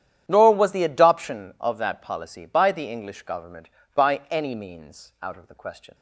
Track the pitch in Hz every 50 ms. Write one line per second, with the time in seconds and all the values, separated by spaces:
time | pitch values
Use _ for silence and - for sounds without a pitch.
0 | _ _ _ _ _ - 175 208 220 226 214 196 208 185 - 185 175 156 135 160
1 | 165 165 165 - - - 131 107 98 90 - _ - 117 117 107 113 98 90 -
2 | - - 101 82 85 - - 92 85 80 - 160 190 196 185 165 147 104 117 117
3 | 104 101 98 - - - 87 87 82 87 87 82 82 _ _ _ _ _ _ -
4 | 135 143 143 135 - _ 165 156 151 139 123 110 101 92 87 82 78 71 - -
5 | - _ _ _ 90 95 90 92 85 _ - - - 95 80 - - - - _